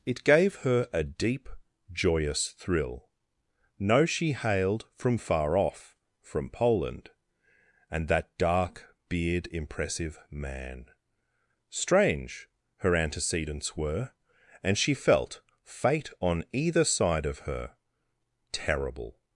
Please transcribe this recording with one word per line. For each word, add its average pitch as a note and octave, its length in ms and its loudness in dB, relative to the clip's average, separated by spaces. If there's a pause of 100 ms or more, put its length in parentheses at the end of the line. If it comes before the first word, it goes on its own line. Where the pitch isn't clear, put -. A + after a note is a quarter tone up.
It B2+ 180 -4
gave E3+ 340 6
her B2 340 2
a E2 120 0
deep, G2+ 440 -2 (440)
joyous D#2+ 580 2
thrill, C#2 600 -2 (680)
know A2+ 280 4
she E3 280 -2
hailed G2+ 640 0
from B2 220 0
far D#2+ 400 0
off, - 380 0 (260)
from C#2 280 -6
Poland, E2 640 0 (760)
and D#2+ 180 -4
that E2 300 0
dark F2+ 580 0 (140)
beard E2+ 420 -2
impressive D#2+ 680 -6 (120)
man. C2 560 -10 (840)
Strange, A2 800 0 (300)
her F2+ 180 2
antecedents D2+ 840 -2
were, D#2+ 340 -4 (520)
and G2 140 2
she - 160 2
felt F2 480 2 (220)
fate - 560 -2
on E2+ 320 0
either D#3+ 320 2
side E2 420 2
of C#2+ 140 -4
her B1 360 -8 (760)
terrible. C2+ 680 -4 (140)